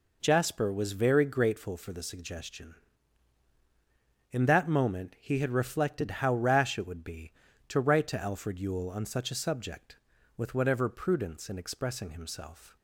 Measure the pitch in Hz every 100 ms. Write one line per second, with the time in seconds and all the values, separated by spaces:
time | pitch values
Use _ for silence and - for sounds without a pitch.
0 | _ _ - 170 165 - 107 98 104 98
1 | 120 143 143 127 113 107 - 85 - 87
2 | 82 90 82 85 - - 80 80 _ _
3 | _ _ _ _ _ _ _ _ _ _
4 | _ _ _ 123 127 160 160 147 123 92
5 | 92 - - 139 139 123 123 - 147 -
6 | 147 - 135 120 120 135 131 - 90 87
7 | 82 82 82 _ _ _ _ 143 131 156
8 | 147 90 101 98 107 90 98 92 90 101
9 | 107 127 123 127 - 139 - - _ -
10 | _ _ _ - 113 127 131 123 120 -
11 | - 175 92 78 - 92 - - 127 123
12 | 90 82 80 - 78 82 - _